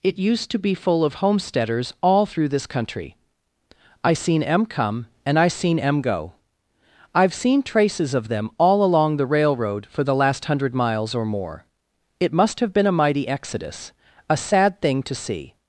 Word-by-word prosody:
"It 190 +1 0
used 225 +4 0
to 235 - -2
be 200 -1 0
full 170 -3 +1
of 145 - -2
homesteaders 125 - -1
all 190 +3 +5
through 160 -6 -2
this 140 -1 -2
country 120 -6 -7 0.9
I 170 - +4
seen 160 0 0
'em 170 +9 +1
come 115 - -4 0.2
and 145 +3 +2
I 170 +2 +5
seen 170 -1 0
'em 140 0 0
go." 90 - -4 0.8
"I've 185 0 +4
seen 265 +3 +2
traces 195 - 0
of 120 -3 -2
them 110 -1 -3
all 190 +5 +5
along 155 -5 +3
the 140 - 0
railroad 125 -9 0
for 145 - -3
the 135 -1 +1
last 135 -1 +1
hundred 140 -4 -1
miles 110 -3 -1
or 115 -2 -2
more. 95 -7 -7 0.5
It 175 -2 0
must 195 +8 +2
have 235 -5 0
been 205 +1 +3
a 195 -3 +2
mighty 145 -3 +1
exodus, 135 0 -7 0.4
a 155 - +3
sad 200 +2 +2
thing 135 -5 0
to 135 - -7
see." 120 - -8
150 Hz, 185 wpm, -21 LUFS, 130-190 Hz, 0.9 s, all